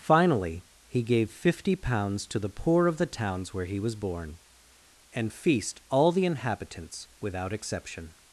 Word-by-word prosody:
Finally, 130 - +4 0.2
he 125 -2 0
gave 115 -2 +3
fifty 175 - +1
pounds 100 - -2
to 105 +4 -3
the 105 0 -4
poor 165 - +4
of 170 -2 +1
the 175 - +2
towns 95 - -5
where 95 -1 -4
he 100 +2 -4
was 115 +2 -2
born, 85 -6 -7 0.7
and 110 -2 -2
feast 110 - 0
all 145 +6 +6
the 190 0 +3
inhabitants 135 - -4
without 95 -2 -5
exception. 85 -6 -7
110 Hz, 160 wpm, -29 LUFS, 95-155 Hz, 0.7 s, all